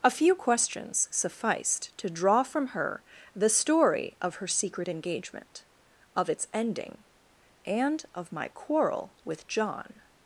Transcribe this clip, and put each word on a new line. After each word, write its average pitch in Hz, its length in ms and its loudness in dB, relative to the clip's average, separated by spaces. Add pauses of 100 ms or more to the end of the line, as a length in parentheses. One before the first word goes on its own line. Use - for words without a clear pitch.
A 262 60 6
few 320 240 4
questions - 760 0
sufficed - 840 -2
to 202 120 -6
draw 185 320 4
from 262 260 -2
her 151 360 -4 (320)
the 214 140 4
story 285 720 4
of 180 160 -4
her 190 120 -8
secret 175 400 -2
engagement, - 800 -8 (500)
of 180 120 2
its - 240 -2
ending, - 520 -4 (640)
and 269 380 0 (120)
of 175 160 -8
my 143 160 -6
quarrel - 760 0
with - 240 -8
John. - 540 -4 (240)